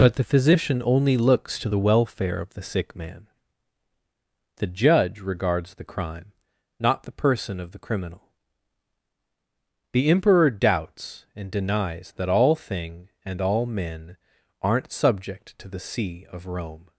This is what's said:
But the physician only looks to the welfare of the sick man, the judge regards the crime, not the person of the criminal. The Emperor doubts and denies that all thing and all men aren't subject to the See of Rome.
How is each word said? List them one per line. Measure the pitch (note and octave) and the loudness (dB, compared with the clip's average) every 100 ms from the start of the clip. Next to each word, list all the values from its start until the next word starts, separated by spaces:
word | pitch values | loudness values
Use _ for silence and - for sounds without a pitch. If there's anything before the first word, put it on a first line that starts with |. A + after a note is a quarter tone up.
But | B2+ | 4
the | - | 2
physician | B2 C#3 C3+ E3+ - B2 | 2 2 4 4 2 -2
only | A#2 C3 C#3 | 2 2 4
looks | C3 A#2+ B2+ - - | 4 4 2 0 -6
to | A2 | -2
the | G2+ | 2
welfare | G2+ A2+ A#2 - F#2 F2+ | 4 4 2 -4 -4 -4
of | F2 | -8
the | - | -12
sick | - F#2+ - - | -4 -4 -4 -10
man, | D#2+ - G#2 _ _ _ _ _ _ _ _ _ _ _ _ _ | -12 -14 -20 _ _ _ _ _ _ _ _ _ _ _ _ _
the | F#2+ | -6
judge | F2+ B2+ D#3+ F#2 F#2+ | 2 4 4 2 -4
regards | F#2+ F2 F#2 F2 E2+ | -8 -2 0 -2 -4
the | - | -16
crime, | - - E2 E2 G2 _ _ _ _ _ | -12 -8 -6 -8 -16 _ _ _ _ _
not | A#2 C3+ | -2 -2
the | - | -8
person | - C#3 B2 - F#2 | -2 0 0 -4 -8
of | F2 | -10
the | F2 | -14
criminal. | - G#2+ F2 E2 _ _ _ _ _ _ _ _ _ _ _ _ _ _ _ _ _ | -6 -4 -4 -12 _ _ _ _ _ _ _ _ _ _ _ _ _ _ _ _ _
The | B2 D3 | 0 2
Emperor | F#3 G#3 F3+ D#3 | 4 4 6 4
doubts | G#2 A2 F2 D#2+ - - - _ - | 4 2 2 -4 -16 -18 -18 _ -12
and | F#2+ | -6
denies | G2+ F#2+ G#2+ F#2 E2 F#2+ - | -4 -2 -2 -2 -6 -12 -6
that | F#2 | 0
all | F#2+ C3 D#3+ | 4 4 2
thing | - F#2 E2 E2+ F2+ _ F#2+ | -4 -6 -6 -12 -20 _ -10
and | F#2 | -4
all | F#2+ G#2+ A#2+ | 0 0 -2
men | G#2+ E2+ D#2+ D#2+ F2+ _ _ _ _ | -4 -6 -8 -14 -20 _ _ _ _
aren't | G2 A2 - | -2 -2 -4
subject | - C#3 G#2 G2 F#2+ - - | 0 0 0 -6 -12 -18 -20
to | G2 | -12
the | F#2 | -12
See | - - G2 F2 - | -8 -6 -6 -8 -14
of | F2+ F2+ | -12 -8
Rome. | F2+ E2 D#2+ F2 | -8 -8 -12 -20